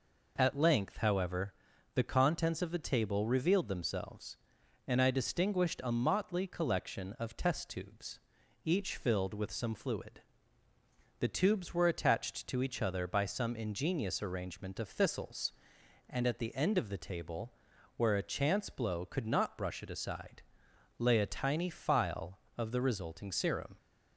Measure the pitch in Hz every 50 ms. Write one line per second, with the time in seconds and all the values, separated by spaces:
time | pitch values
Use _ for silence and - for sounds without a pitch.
0 | _ _ _ _ _ _ _ - 131 131 - 139 151 170 151 110 98 - - -
1 | - 110 101 95 90 87 90 90 98 101 _ _ _ _ _ _ _ _ _ 135
2 | 123 - - 131 131 147 165 - 165 165 165 - 180 160 170 170 - - - 120
3 | 110 98 101 101 107 113 127 131 131 170 196 190 139 104 95 90 - - - 90
4 | - - - - - - - _ _ _ _ _ _ _ _ _ _ - 123 127
5 | 131 131 123 131 120 - - - 185 208 196 180 180 170 - - - 120 117 117
6 | 120 147 180 214 - - 175 180 196 180 - - 170 127 98 92 - - - -
7 | 92 95 - - 117 120 - - - 107 110 - - - - - - - - -
8 | - - - - _ _ _ _ _ _ _ _ _ 156 170 202 190 - - -
9 | - 123 110 98 95 95 104 104 107 - - - - 113 110 - - 135 113 92
10 | - - - - _ _ _ _ _ _ _ _ _ _ _ _ _ _ _ _
11 | _ _ _ _ 131 113 - - 180 196 214 196 175 - - 170 175 175 160 -
12 | - 143 117 - - - - - - - - 123 131 131 - - 110 95 90 92
13 | 90 90 - 101 101 101 - - 123 117 120 113 110 107 104 101 135 170 185 160
14 | 110 92 - - 107 92 90 90 90 92 - - - 95 98 - 110 - - -
15 | 202 - - - - - - - - - - - - - - - - - - -
16 | _ - 147 127 120 123 113 - 117 113 - 127 143 190 220 190 120 101 101 92
17 | - - 95 85 82 85 82 82 107 120 - _ _ _ - - - _ _ -
18 | 120 113 104 101 98 - - - 139 147 180 208 - - - - 123 101 87 85
19 | 90 - - 127 113 110 127 175 220 - - - 104 87 - - - 90 90 -
20 | - 98 87 - 90 - - - - - - - - - - - - _ _ -
21 | 117 123 120 110 104 - - - - 139 147 160 180 180 - - - - 147 123
22 | 101 87 82 85 87 90 95 _ _ _ _ - 117 113 117 123 127 135 113 95
23 | 92 82 82 - 101 101 - - - 170 120 82 - - 101 - _ _ _ _
24 | _ _ _